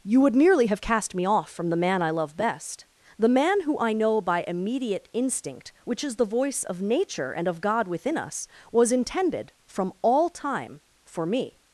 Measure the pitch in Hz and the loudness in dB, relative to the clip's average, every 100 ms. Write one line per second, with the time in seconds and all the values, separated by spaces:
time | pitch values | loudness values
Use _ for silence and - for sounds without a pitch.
0 | 190 247 269 233 339 349 233 202 - 226 | 4 6 6 6 6 6 2 0 0 -2
1 | - 185 180 208 156 - 170 170 175 190 | -2 -2 0 0 -2 -6 -2 0 2 2
2 | 165 160 151 160 220 147 - - - _ | 0 -2 -4 -2 -4 -4 -12 -16 -20 _
3 | _ - 226 254 311 403 302 285 226 220 | _ 0 4 4 4 2 0 0 0 2
4 | 220 220 180 175 - 175 196 262 247 185 | 2 2 0 -2 -2 -4 -2 -4 -4 -4
5 | - 226 262 - 147 131 - _ - 240 | -4 -4 -2 -4 -8 -14 -18 _ -8 -6
6 | 294 226 220 226 277 - - 180 196 269 | -4 -2 0 0 -2 -4 -6 -6 -2 0
7 | 403 - 131 - 180 170 208 226 185 170 | -2 -4 -6 -2 -4 -2 -2 0 -2 -4
8 | 262 320 123 - - - - 233 233 254 | -4 -4 -6 -10 -14 -18 -2 2 4 2
9 | 247 339 370 107 117 _ _ - 185 - | 0 0 -2 -2 -10 _ _ -6 -6 0
10 | 226 269 339 - 285 220 120 139 _ _ | 2 4 2 -2 -6 -6 -8 -16 _ _
11 | _ - 165 247 143 _ _ | _ -6 -2 -2 -4 _ _